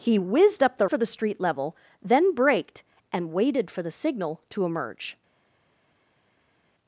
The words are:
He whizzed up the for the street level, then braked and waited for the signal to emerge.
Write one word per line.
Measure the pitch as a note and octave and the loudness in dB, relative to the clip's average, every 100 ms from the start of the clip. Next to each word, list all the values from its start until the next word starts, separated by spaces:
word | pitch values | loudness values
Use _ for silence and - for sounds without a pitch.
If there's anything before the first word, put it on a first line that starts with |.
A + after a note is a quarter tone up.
He | - G#3+ | 2 0
whizzed | F3+ B3 G4+ G4+ | 2 4 4 4
up | C4 - | 0 2
the | - | 0
for | C#4 | 0
the | A3+ | -2
street | - G#3+ - | -2 -4 -2
level, | F3 C#3+ C#3+ - _ _ | -4 -2 -6 -8 _ _
then | F#3 B3+ F#4+ | 2 4 4
braked | B3+ C4+ G#3+ - - _ _ _ | 2 2 2 -2 -16 _ _ _
and | F#3 E3+ | -6 -4
waited | E3+ B3+ C4 F3+ | 0 0 0 -4
for | - | -6
the | E3+ | -8
signal | - D#4 B3 E3 E3 _ | -4 -6 -4 -6 -8 _
to | - | -4
emerge. | F3+ E3 A#2+ - - - _ _ _ _ _ _ _ _ _ _ _ _ _ _ _ _ | -4 -4 -8 -10 -14 -16 _ _ _ _ _ _ _ _ _ _ _ _ _ _ _ _